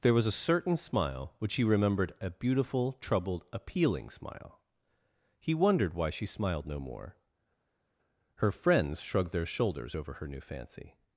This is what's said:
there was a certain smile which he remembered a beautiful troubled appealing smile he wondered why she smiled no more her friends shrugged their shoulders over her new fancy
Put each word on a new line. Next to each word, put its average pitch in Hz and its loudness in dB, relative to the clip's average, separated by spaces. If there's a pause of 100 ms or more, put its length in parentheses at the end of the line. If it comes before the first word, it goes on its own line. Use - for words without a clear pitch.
there 120 6
was 117 6
a 110 2
certain 170 0
smile 69 -2
which 107 -2
he 127 2
remembered 101 4
a 92 -6
beautiful 127 0
troubled 90 -2
appealing 95 0
smile - -14 (760)
he 156 -2
wondered 160 4
why 82 0
she - -6
smiled 87 -4
no 73 -4
more 60 -10 (1200)
her 104 2
friends 87 0
shrugged 90 -2
their 82 -2
shoulders 85 -4
over 73 -8
her - -10
new 69 -8
fancy - -14 (200)